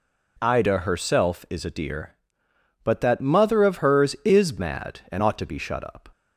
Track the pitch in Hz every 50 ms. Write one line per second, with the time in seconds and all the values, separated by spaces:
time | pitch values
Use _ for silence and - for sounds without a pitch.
0 | _ _ _ _ _ _ _ - 117 117 123 123 101 104 98 92 85 98 90 -
1 | - - 147 131 95 87 87 - - _ 95 82 - 85 - 87 80 65 69 69
2 | - - _ _ _ _ _ _ _ _ _ _ _ _ _ _ _ 113 110 -
3 | - 123 120 - 135 135 156 196 220 214 226 214 202 202 175 - - 139 143 139
4 | 143 135 - - _ 214 190 202 202 165 113 - 90 80 67 - - - - -
5 | _ - - 92 107 107 101 - 92 - 80 69 - - 76 64 - - _ -
6 | _ - _ _ _ _ _